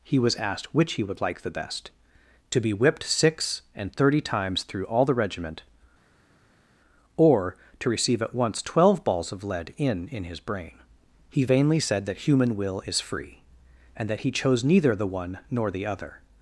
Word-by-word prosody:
He 140 -4 +2
was 120 -1 +3
asked 100 -4 -5
which 165 +3 +3
he 115 - -2
would 95 -3 -8
like - - -3
the - - -7
best, - - -7 0.6
to - - +2
be 110 -2 -1
whipped 160 +11 +3
six 160 0 +2
and 100 -3 -8
thirty 140 +2 +4
times 95 -7 -2
through 95 -2 -7
all 120 +5 +3
the 145 - +3
regiment, 85 -9 -4 1.5
or - - +5 0.2
to - - -2
receive 120 -2 +2
at 115 - -4
once 120 -5 -1
twelve 185 +4 +5
balls 85 +2 -1
of 100 0 -10
lead 85 -5 -6
in 120 - -2
in 105 -8 -8
his 85 -3 -11
brain. - - -9 0.5
He 140 - +1
vainly 140 +5 +4
said 100 -8 0
that 100 -3 -5
human 130 -6 +3
will 100 -1 -4
is - - +1
free, - - -10 0.5
and 110 - -6
that 110 -2 -3
he 135 - -1
chose 130 -1 +2
neither 145 - +5
the 105 0 -3
one 95 0 -7
nor 115 -5 -1
the 95 +2 -6
other. 100 -3 -8
110 Hz, 185 wpm, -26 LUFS, 95-135 Hz, 1.5 s, or